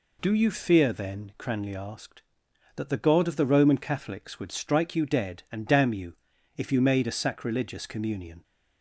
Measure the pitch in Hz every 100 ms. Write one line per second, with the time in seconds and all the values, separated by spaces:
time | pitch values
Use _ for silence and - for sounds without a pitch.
0 | _ _ 185 214 226 - - 170 135 104
1 | 98 98 101 - - 107 101 95 101 107
2 | - - _ _ _ _ _ - 131 131
3 | 156 160 175 - 131 143 147 139 - 147
4 | - 95 - - 95 - - 147 165 165
5 | 147 139 98 87 _ 110 107 143 131 104
6 | 87 - _ _ _ - 131 131 131 131
7 | 117 - 139 - 120 117 117 95 - 110
8 | 110 101 85 82 _ _ _ _